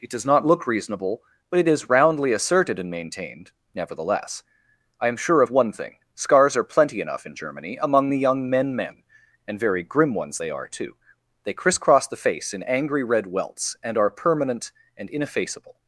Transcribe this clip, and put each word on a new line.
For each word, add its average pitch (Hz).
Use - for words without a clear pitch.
It 120
does 120
not 139
look 165
reasonable, 101
but 180
it 170
is 156
roundly 139
asserted 127
and 90
maintained, 85
nevertheless; 85
I 120
am 120
sure 156
of 117
one 120
thing -
scars 135
are 113
plenty 143
enough 73
in 76
Germany, 78
among 139
the 139
young 131
men 131
men; 87
and 104
very 98
grim 139
ones 78
they 82
are, 67
too. -
They 101
crisscross -
the 120
face -
in 95
angry 135
red 110
welts, -
and 113
are 104
permanent 139
and 98
ineffaceable. -